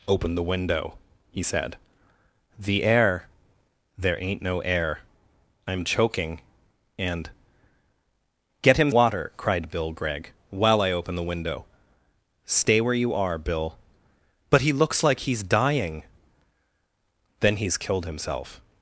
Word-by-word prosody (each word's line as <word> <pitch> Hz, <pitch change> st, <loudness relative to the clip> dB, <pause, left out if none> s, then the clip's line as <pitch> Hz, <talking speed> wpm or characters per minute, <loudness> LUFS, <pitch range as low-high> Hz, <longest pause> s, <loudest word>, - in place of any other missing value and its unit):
"Open 85 Hz, -3 st, 0 dB
the 85 Hz, -, -1 dB
window," 90 Hz, 0 st, -2 dB, 0.3 s
he -, -, -6 dB
said. -, -, -2 dB, 0.8 s
"The 100 Hz, 0 st, -1 dB
air 110 Hz, -5 st, +4 dB, 0.7 s
there 90 Hz, -2 st, -1 dB
ain't 95 Hz, +2 st, -4 dB
no 90 Hz, -2 st, -2 dB
air. 85 Hz, -4 st, -1 dB, 0.7 s
I'm 95 Hz, -1 st, -3 dB
choking 85 Hz, -4 st, 0 dB, 0.6 s
and" 85 Hz, -4 st, -4 dB, 1.3 s
"Get 130 Hz, 0 st, +8 dB
him 150 Hz, -3 st, +4 dB
water," 120 Hz, -3 st, +3 dB
cried -, -, -2 dB
Bill 80 Hz, -1 st, -4 dB
Gregg, 75 Hz, -2 st, -6 dB, 0.2 s
"while 110 Hz, +2 st, +4 dB
I 95 Hz, -2 st, +2 dB
open 90 Hz, 0 st, -4 dB
the 85 Hz, 0 st, -4 dB
window." 85 Hz, -2 st, -5 dB, 0.8 s
"Stay 110 Hz, 0 st, +4 dB
where 125 Hz, +2 st, +1 dB
you 120 Hz, 0 st, 0 dB
are, 90 Hz, -5 st, -1 dB
Bill." 80 Hz, 0 st, -4 dB, 0.7 s
"But 145 Hz, -2 st, +8 dB
he 150 Hz, +3 st, +3 dB
looks 155 Hz, +3 st, +2 dB
like 135 Hz, -5 st, +4 dB
he's 120 Hz, -6 st, -2 dB
dying!" 100 Hz, -, +1 dB, 1.4 s
"Then 105 Hz, 0 st, +4 dB
he's 100 Hz, -5 st, -1 dB
killed 95 Hz, -3 st, -3 dB
himself." 80 Hz, -2 st, -7 dB
95 Hz, 130 wpm, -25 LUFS, 85-115 Hz, 1.4 s, Get